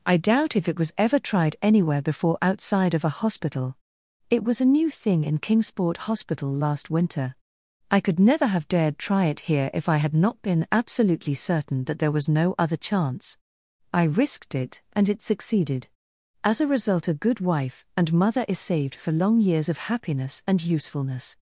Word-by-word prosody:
I 180 0 +4
doubt 240 - +2
if 205 - 0
it 170 0 -2
was 165 0 -1
ever 230 +8 +3
tried 165 - 0
anywhere 195 -9 +3
before 155 +3 -1
outside 185 -1 +3
of 160 - -2
a 155 -3 -3
hospital. 140 -12 -2 0.5
It 235 -2 +2
was 235 +1 +2
a 260 0 +5
new 315 +3 +3
thing 195 - -1
in 150 +1 -1
Kingsport 205 -1 0
hospital 160 -10 -2
last 145 +1 -2
winter. 160 -5 -2 0.6
I 200 - +6
could 190 -2 -2
never 280 +9 +5
have 175 -8 -2
dared 155 -4 +1
try 195 -2 +1
it 150 -2 -2
here 140 -5 -1
if 160 - -4
I 160 -3 +3
had 155 +1 -1
not 205 +9 +2
been 175 -5 0
absolutely 210 - +1
certain 140 -3 0
that 155 +4 -6
there 155 -2 +1
was 150 -1 0
no 160 +4 +2
other 165 -1 0
chance. 175 -11 -2 0.6
I 175 -1 +3
risked 165 - -1
it 130 -2 -6
and 205 -1 +2
it 205 +1 -1
succeeded. 175 - +1 0.6
As 215 +5 +3
a 295 -2 +1
result, 200 - +1
a 170 - +1
good 220 - -1
wife 150 -9 -3
and 170 -3 +1
mother 210 +9 +2
is 195 -3 0
saved 145 -7 0
for 165 - -5
long 190 +8 +3
years 170 -7 +2
of 165 - -2
happiness 150 - -4
and 190 -3 +1
usefulness. 145 -6 -3
170 Hz, 185 wpm, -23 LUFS, 150-210 Hz, 0.6 s, I